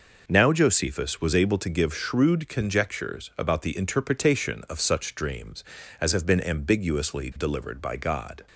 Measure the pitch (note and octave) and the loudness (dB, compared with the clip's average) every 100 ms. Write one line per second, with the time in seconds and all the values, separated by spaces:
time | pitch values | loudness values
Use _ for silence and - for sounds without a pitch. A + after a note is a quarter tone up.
0 | _ - - F#2 B2 D#3+ C#3+ - B1+ - | _ -20 2 6 6 6 4 4 -2 -4
1 | C#2+ - E2 F2+ F#2+ G2+ F#2 E2 E2 - | -6 -2 2 4 4 2 0 0 0 0
2 | - B2 D3 E3+ D#3 - G#2 G2+ G#2 - | -2 4 4 4 -2 -4 0 0 0 -4
3 | - - - - - D#2+ E2 - F#2+ C#3 | -8 -10 -10 -4 -2 0 -2 -4 -2 -2
4 | - C3+ D#3 C3+ - A1+ - D#2+ - D#2 | -2 2 2 2 -2 -6 -10 -6 -2 -2
5 | - - D2 B1 G#1+ - - - - - | -2 -6 -6 -6 -12 -16 -18 -18 -18 -4
6 | E2 G2 E2 F2+ F2 D#2 C#2+ G#2+ F2+ D2 | 0 0 2 2 2 -4 2 2 2 -2
7 | C#2+ C#2+ C2+ - D2+ C#2 G#1+ A#1+ B1+ C2 | -2 -6 -8 -6 -4 -4 -6 -8 -8 -6
8 | E2 C#2+ G#1+ - - | -4 -4 -8 -16 -20